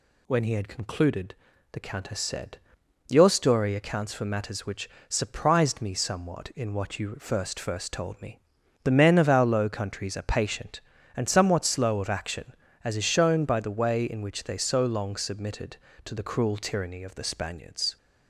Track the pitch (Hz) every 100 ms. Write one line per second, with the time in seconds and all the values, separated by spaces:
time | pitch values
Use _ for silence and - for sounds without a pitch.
0 | _ _ _ 127 110 107 98 - 107 -
1 | 151 98 92 - _ _ _ - - 98
2 | 92 104 - - - - _ _ _ _
3 | - 135 190 - 143 117 104 101 - 107
4 | 104 - 104 101 - 101 - 101 - -
5 | _ - 120 - 151 170 147 - 104 92
6 | - 90 87 - - - 110 101 95 -
7 | 104 - - 110 92 - - 90 - -
8 | 92 101 - - _ _ _ _ 139 131
9 | 156 175 151 131 123 110 107 - 98 -
10 | 98 98 - - 107 - - - _ _
11 | _ - 123 190 190 165 - - 117 107
12 | 98 98 - - - _ _ _ 120 107
13 | 104 - 165 160 147 113 107 104 117 117
14 | 120 113 101 - - 95 - 131 127 110
15 | 98 98 - 101 104 - 95 - _ -
16 | - 113 - - 113 104 - 107 90 90
17 | 92 - - - 82 85 50 - - -
18 | _ _